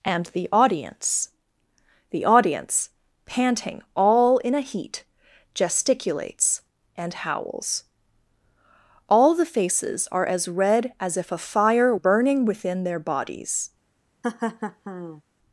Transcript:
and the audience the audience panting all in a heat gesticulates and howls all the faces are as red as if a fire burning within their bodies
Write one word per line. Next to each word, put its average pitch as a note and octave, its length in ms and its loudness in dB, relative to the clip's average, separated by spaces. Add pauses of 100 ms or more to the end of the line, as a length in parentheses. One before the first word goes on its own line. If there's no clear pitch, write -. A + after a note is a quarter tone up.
and F3 240 -2
the - 240 -6
audience G3+ 760 0 (800)
the - 140 -4
audience G3 640 2 (380)
panting B3 540 -4 (140)
all A#3+ 440 4
in A#3+ 160 -2
a C#4+ 60 -2
heat - 420 -10 (500)
gesticulates - 1080 -2 (360)
and F3 160 -8
howls - 720 -6 (1300)
all B3+ 260 6
the E4+ 100 2
faces - 680 -2
are F3+ 140 0
as F3+ 220 -2
red G3+ 520 0
as F#3 180 -4
if F3+ 140 -6
a F3+ 60 -4
fire A#3 580 2
burning A#3+ 520 2
within F#3 380 -4
their F3 160 -4
bodies - 680 -6 (1800)